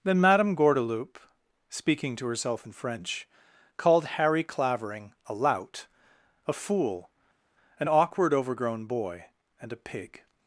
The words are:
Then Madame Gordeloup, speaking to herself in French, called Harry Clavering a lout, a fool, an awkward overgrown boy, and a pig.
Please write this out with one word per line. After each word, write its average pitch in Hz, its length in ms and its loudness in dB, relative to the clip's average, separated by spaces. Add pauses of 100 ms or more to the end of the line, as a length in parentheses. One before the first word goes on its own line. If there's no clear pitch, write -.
Then 190 160 2
Madame 196 360 6
Gordeloup, 131 600 2 (520)
speaking 147 460 -2
to 123 100 -10
herself 117 400 -4
in 110 60 -14
French, 113 560 -8 (500)
called 165 280 4
Harry 156 380 0
Clavering 110 720 -4 (140)
a 113 60 -8
lout, 107 520 -2 (640)
a 151 60 -4
fool, 127 580 -4 (680)
an 151 120 -2
awkward 160 460 4
overgrown 120 520 -2
boy, 101 400 -6 (360)
and 117 120 -12
a 113 40 -10
pig. - 460 -14 (240)